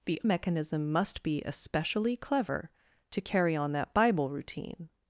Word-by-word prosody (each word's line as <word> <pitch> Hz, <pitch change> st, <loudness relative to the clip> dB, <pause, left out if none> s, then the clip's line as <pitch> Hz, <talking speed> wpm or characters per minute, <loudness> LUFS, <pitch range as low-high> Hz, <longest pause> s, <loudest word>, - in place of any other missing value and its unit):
The 170 Hz, -3 st, -1 dB
mechanism 160 Hz, -5 st, 0 dB
must 170 Hz, +5 st, +1 dB
be 150 Hz, -2 st, -1 dB
especially 195 Hz, -, -1 dB
clever, 255 Hz, -, -1 dB, 0.4 s
to 205 Hz, -, -1 dB
carry 180 Hz, -5 st, +2 dB
on 145 Hz, 0 st, -1 dB
that 145 Hz, -1 st, -2 dB
Bible 205 Hz, -, +5 dB
routine. 160 Hz, +3 st, -8 dB
165 Hz, 140 wpm, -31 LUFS, 150-200 Hz, 0.4 s, Bible